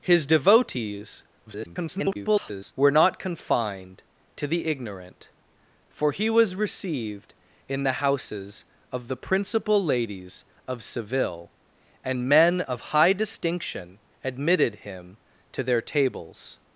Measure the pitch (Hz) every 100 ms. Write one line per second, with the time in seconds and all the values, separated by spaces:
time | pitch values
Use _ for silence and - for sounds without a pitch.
0 | - 175 143 156 151 226 254 127 107 101
1 | 104 - _ _ - 101 - - 165 190
2 | 147 202 202 214 - 98 98 - 139 147
3 | 180 185 185 165 - 131 110 98 92 92
4 | _ _ _ - 143 170 160 139 117 95
5 | 90 - - _ _ _ _ _ _ -
6 | 147 139 220 226 214 185 202 - 190 143
7 | 110 101 - _ _ _ _ 139 135 131
8 | 143 139 - 104 98 - - _ _ 127
9 | 120 131 - 190 202 226 214 208 170 127
10 | 113 98 92 - - _ - 127 - 123
11 | 104 131 110 85 87 _ _ _ _ _
12 | 131 127 123 151 170 180 - 123 - 151
13 | 170 190 214 - 170 175 - 104 87 98
14 | _ _ 135 127 151 175 131 101 104 92
15 | 90 101 _ _ _ - 127 120 - 147
16 | 135 101 85 - - - _